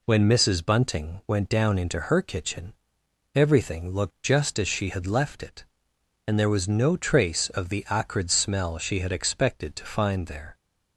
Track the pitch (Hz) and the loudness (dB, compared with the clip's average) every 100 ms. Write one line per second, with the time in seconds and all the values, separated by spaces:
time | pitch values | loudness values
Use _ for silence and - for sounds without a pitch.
0 | - 110 104 120 - 90 - 110 127 82 | 4 4 6 6 4 2 2 2 2 -2
1 | 76 90 - 104 98 110 110 95 87 87 | -6 -10 -2 -2 0 2 2 2 -2 -4
2 | - 170 - 90 - - 87 - _ _ | 0 0 0 -8 -6 -10 -12 -18 _ _
3 | _ _ _ 135 147 143 - 80 87 95 | _ _ _ 2 6 4 2 -8 -6 -4
4 | 101 _ - 139 143 - 95 - 95 95 | -4 _ 0 2 2 -2 -4 -2 -4 -4
5 | 92 113 143 - - - - _ _ _ | -2 -2 -2 -6 -16 -16 -20 _ _ _
6 | _ _ - 107 107 104 92 107 135 175 | _ _ -2 2 2 2 0 2 2 0
7 | - 139 90 80 - - 90 101 - 104 | 2 2 2 -2 -4 -4 -4 -6 -2 -4
8 | - 107 87 - - 98 87 82 - 98 | -2 -4 0 0 0 -2 -2 -4 -4 -4
9 | 90 90 - - 131 - 76 - - - | -2 -4 -4 0 -2 -2 -10 -10 -8 -2
10 | 104 95 85 73 76 - _ _ _ | 0 -2 -6 -10 -14 -20 _ _ _